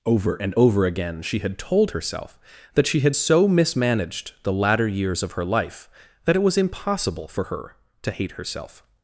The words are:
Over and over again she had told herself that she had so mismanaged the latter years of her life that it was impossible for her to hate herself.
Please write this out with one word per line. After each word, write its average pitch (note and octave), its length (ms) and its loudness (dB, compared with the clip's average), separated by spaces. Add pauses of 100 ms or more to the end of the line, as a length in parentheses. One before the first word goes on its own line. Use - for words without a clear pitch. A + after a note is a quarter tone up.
Over G2+ 300 2
and F#2+ 200 -4
over G#2+ 300 6
again E2+ 380 -2
she G2+ 180 -4
had F#2+ 180 -6
told G3+ 340 0
herself - 480 -8 (360)
that C#3+ 120 2
she D3+ 140 0
had C#3 160 2
so E3+ 320 4
mismanaged B2 880 0 (100)
the F#2+ 100 0
latter G#2+ 360 2
years F#2+ 340 -2
of F#2 100 -6
her F2 120 -4
life F#2 440 -4 (360)
that E3+ 120 2
it F#3+ 60 2
was F#3+ 140 2
impossible F3+ 720 -2
for - 160 -4
her - 320 -10 (260)
to G#2+ 80 -2
hate G2 220 -6
herself. - 500 -12 (200)